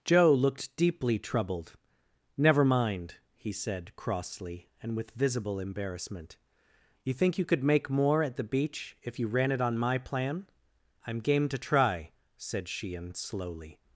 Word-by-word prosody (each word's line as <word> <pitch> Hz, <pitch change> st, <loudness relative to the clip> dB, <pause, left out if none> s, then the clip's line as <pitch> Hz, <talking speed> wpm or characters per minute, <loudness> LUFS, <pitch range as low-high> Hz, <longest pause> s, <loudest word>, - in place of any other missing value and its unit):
Joe 170 Hz, -2 st, +8 dB
looked 135 Hz, 0 st, +1 dB
deeply 160 Hz, -10 st, +2 dB
troubled. 95 Hz, -9 st, -3 dB, 0.6 s
"Never 145 Hz, 0 st, +7 dB
mind," 110 Hz, -10 st, +2 dB, 0.2 s
he 105 Hz, -, -6 dB
said, 95 Hz, -3 st, -6 dB
crossly, 90 Hz, -1 st, -6 dB
and 115 Hz, 0 st, -5 dB
with 110 Hz, 0 st, -5 dB
visible 120 Hz, -6 st, -1 dB
embarrassment. 95 Hz, -3 st, -7 dB, 0.7 s
"You 130 Hz, -, -1 dB
think 180 Hz, +6 st, +2 dB
you 185 Hz, -, +1 dB
could 165 Hz, -5 st, +2 dB
make 145 Hz, 0 st, +4 dB
more 140 Hz, +3 st, +4 dB
at 135 Hz, -5 st, -4 dB
the 130 Hz, -, -2 dB
Beach 135 Hz, +7 st, -3 dB
if 120 Hz, 0 st, -8 dB
you 120 Hz, -, 0 dB
ran 130 Hz, +4 st, +2 dB
it 135 Hz, -2 st, 0 dB
on 120 Hz, -2 st, +1 dB
my 120 Hz, +2 st, +1 dB
plan?" 135 Hz, +8 st, -4 dB, 0.6 s
"I'm 115 Hz, 0 st, -4 dB
game 145 Hz, +5 st, +3 dB
to 135 Hz, -, -2 dB
try," 120 Hz, -, +2 dB, 0.3 s
said 95 Hz, -2 st, -5 dB
Sheehan, 90 Hz, -3 st, -7 dB
slowly. 85 Hz, -6 st, -7 dB
120 Hz, 155 wpm, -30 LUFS, 95-140 Hz, 0.7 s, Joe